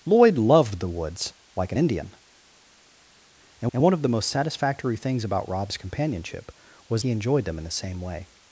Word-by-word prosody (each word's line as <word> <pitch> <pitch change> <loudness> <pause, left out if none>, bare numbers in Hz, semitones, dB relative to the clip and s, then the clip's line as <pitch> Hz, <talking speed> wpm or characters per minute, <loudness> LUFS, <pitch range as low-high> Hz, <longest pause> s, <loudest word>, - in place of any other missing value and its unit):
Lloyd 230 +1 +7
loved 115 - +5
the 95 - -4
woods 85 -3 -5 0.2
like - - -3
an - - -3
Indian, - - 0 1.5
and 120 - -2
and 125 - 0
one 180 +3 +7
of 180 -5 0
the 135 - +2
most 115 -4 +1
satisfactory 140 -4 -1
things 130 -1 -3
about 100 -2 -3
Rob's 100 +1 -3
companionship 110 - -6 0.4
was 115 -1 0
he 125 +3 -1
enjoyed 125 +5 0
them 80 -1 -6
in 80 - -10
the 80 - -11
same 90 +2 -3
way. 90 0 -10
115 Hz, 185 wpm, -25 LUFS, 95-140 Hz, 1.5 s, Lloyd